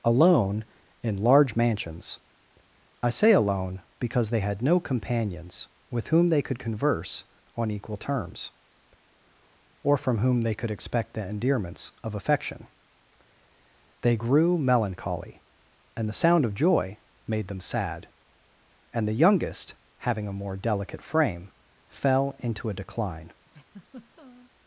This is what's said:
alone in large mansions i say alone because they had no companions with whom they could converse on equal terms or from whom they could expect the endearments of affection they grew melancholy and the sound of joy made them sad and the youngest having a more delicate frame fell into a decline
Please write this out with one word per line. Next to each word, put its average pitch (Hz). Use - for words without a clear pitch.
alone 120
in 101
large 131
mansions 104
i 120
say 220
alone 95
because 117
they 113
had 104
no 165
companions 110
with 120
whom 170
they 151
could 135
converse 113
on 113
equal 104
terms 110
or 143
from 123
whom 123
they 113
could 110
expect 113
the 101
endearments 104
of 107
affection -
they 120
grew 147
melancholy 107
and 110
the -
sound 165
of 104
joy 107
made 110
them 95
sad 85
and 110
the 110
youngest 139
having 107
a 101
more 98
delicate 101
frame 98
fell 135
into 117
a 98
decline 90